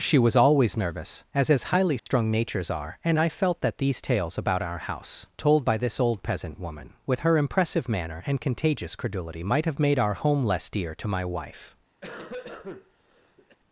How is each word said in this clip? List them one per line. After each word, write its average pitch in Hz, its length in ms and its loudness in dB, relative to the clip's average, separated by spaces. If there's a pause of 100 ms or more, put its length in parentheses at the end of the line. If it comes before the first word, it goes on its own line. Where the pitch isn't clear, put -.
She - 160 4
was 117 180 6
always 131 400 6
nervous, 87 500 -2 (100)
as 139 160 2
as 139 180 2
highly 180 260 2
strung 113 360 0
natures 110 400 -2
are, 78 320 -6
and 160 160 2
I 165 100 2
felt 180 320 -2
that 120 160 0
these 135 240 0
tales 92 340 0
about 92 280 0
our 85 160 -6
house, - 480 -6 (100)
told 151 260 4
by 117 140 2
this 117 220 -2
old 120 240 0
peasant 87 360 -4
woman, 78 340 -10 (120)
with 127 140 0
her 165 180 4
impressive 147 500 0
manner 82 380 -2
and 139 160 -2
contagious 135 540 0
credulity, 85 480 -6
might 123 220 0
have 151 120 -2
made 143 220 2
our 104 160 2
home 147 280 2
less 98 280 0
dear 85 240 -4
to - 120 -6
my 95 160 -2
wife. - 540 -8 (1900)